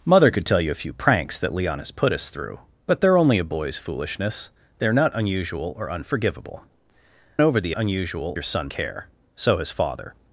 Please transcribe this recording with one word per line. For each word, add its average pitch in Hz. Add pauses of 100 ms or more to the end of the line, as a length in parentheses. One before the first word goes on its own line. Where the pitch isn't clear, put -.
Mother 170
could 95
tell 95
you 80
a 73
few 67
pranks 92
that -
Leon 85
has -
put -
us -
through; 64 (280)
but -
they're 185
only 143
a 90
boy's 78
foolishness, 76 (300)
they 117
are 110
not 143
unusual 92
or 95
unforgivable. 104 (760)
Over 143
the 85
unusual 92
your 78
son 76
care, - (280)
so 104
has 80
father. - (180)